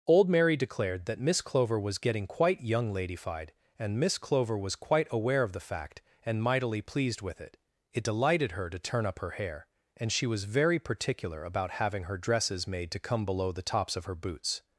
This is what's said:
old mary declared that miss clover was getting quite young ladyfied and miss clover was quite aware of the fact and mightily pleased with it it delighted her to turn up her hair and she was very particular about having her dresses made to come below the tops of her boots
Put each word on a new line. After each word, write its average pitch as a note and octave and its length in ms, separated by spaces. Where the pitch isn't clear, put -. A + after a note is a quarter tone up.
old F3+ 220
mary E3 280
declared F#2 480
that A2 140
miss D3+ 220
clover A#2 380
was G2+ 200
getting A2 260
quite F3 360
young A2+ 300
ladyfied F2+ 580
and G#2+ 220
miss F3+ 180
clover A#2 400
was G2 180
quite D#3 360
aware B2+ 320
of G2+ 100
the F#2 60
fact D#2+ 420
and A2+ 160
mightily A#2+ 400
pleased C3 400
with F2+ 180
it - 160
it A#2 120
delighted B2+ 480
her F2 180
to F2 100
turn A#2 260
up F#2+ 140
her F2 120
hair E2 360
and A2+ 120
she - 160
was G#2+ 200
very D3 340
particular F2+ 640
about F2+ 380
having G2+ 220
her F#2+ 140
dresses G2+ 480
made F2+ 260
to - 80
come A2 260
below F#2 260
the F2+ 100
tops - 360
of F2 80
her F#2 100
boots - 460